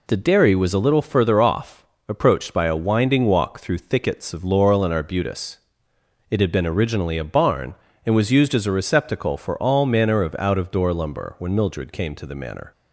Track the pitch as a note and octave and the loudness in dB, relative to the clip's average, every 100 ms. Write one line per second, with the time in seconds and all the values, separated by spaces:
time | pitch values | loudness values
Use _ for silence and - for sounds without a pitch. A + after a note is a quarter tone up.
0 | - G2+ E3 G3+ C#3 F#2+ F#2 G2 B2 D3+ | -2 -2 2 4 4 4 2 0 2 0
1 | - C3+ A2+ G#2+ A#2 - - - _ _ | 0 0 4 4 4 0 -10 -20 _ _
2 | - G#2+ C3 F#2 - - E2 D#2+ E2+ A2 | -12 2 2 2 -2 -2 0 -2 0 0
3 | C3 C3+ A#2 F#2 C2 - - F2 _ B2+ | 2 2 2 2 0 -8 -6 -6 _ -2
4 | - - - D#2+ F2+ F#2+ G2+ G2+ F#2 E2 | -2 -6 -10 -8 0 2 4 4 0 -2
5 | D2+ F2+ C#2 - - - _ _ _ _ | -2 -4 -4 -8 -14 -16 _ _ _ _
6 | _ _ _ G2+ F#2+ F#2+ E2+ E2+ A#2 A2 | _ _ _ 0 2 2 0 0 0 0
7 | E2+ E2 D#2 C#3+ D#3+ C#2 C2 - _ _ | -2 -4 0 0 0 -2 -8 -14 _ _
8 | - A2 G#2 C3+ C#3+ B2 G#2 F#2+ - D3+ | 0 2 4 2 4 0 0 -2 0 -2
9 | - F#2+ E2+ C#2+ - - A#2+ C#3 C#3 A#2 | 0 -6 -4 -4 -6 -4 0 0 2 2
10 | A2 G#2+ E2 - G2 F#2+ F2 G2 F2+ E2+ | 2 0 -2 -2 -2 -2 -2 0 0 0
11 | D#2 C2+ G1+ - F2 G2+ G2+ D2+ C2 - | -4 -6 -12 -8 -2 0 0 -4 -10 -6
12 | E2 C#2+ C#2 C#2 B1 G1+ G1+ _ _ | -6 -8 -12 -10 -10 -12 -16 _ _